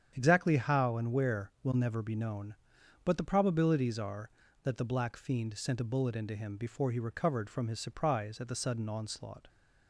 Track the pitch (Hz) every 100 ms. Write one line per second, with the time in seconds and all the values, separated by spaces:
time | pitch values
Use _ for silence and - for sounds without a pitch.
0 | _ - 127 180 180 147 127 143 127 117
1 | 117 131 131 107 98 _ 135 127 123 113
2 | 110 110 113 104 104 107 _ _ - _
3 | - 175 165 196 196 160 160 156 123 110
4 | 101 101 107 _ _ _ 139 - 117 127
5 | 120 - - 127 113 104 - 123 113 131
6 | 127 113 107 104 107 101 117 - 135 120
7 | 113 - 170 127 101 - 113 113 - -
8 | 160 120 104 110 127 127 131 113 110 110
9 | 110 - 107 101 - _ _ _